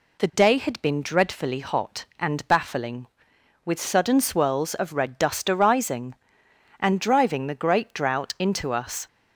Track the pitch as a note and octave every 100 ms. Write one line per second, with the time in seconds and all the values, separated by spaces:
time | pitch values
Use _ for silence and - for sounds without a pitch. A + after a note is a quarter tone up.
0 | _ _ F#3+ - G3+ C4 - A#3+ D3+ D3
1 | C#3 E3 F#3+ - C#3+ C3 C3+ C#3 G#2 -
2 | - - D3+ D3 - E3+ - C3+ A#2 B2
3 | B2 _ _ _ _ _ - E3+ - F#3+
4 | F#3 C4 - E3+ C#3 C3+ D#3 - F3+ D3
5 | C3 B2+ D3+ - - F#3 G3+ B3+ A#3 A#2+
6 | B2+ - _ _ _ _ _ _ F#3+ F#3+
7 | G#3 C4 - C#3 C3+ C#3+ E3 G3 - -
8 | C#3 C3 C3+ - F#3+ F#3+ C#3 A#2+ B2 -
9 | - _ _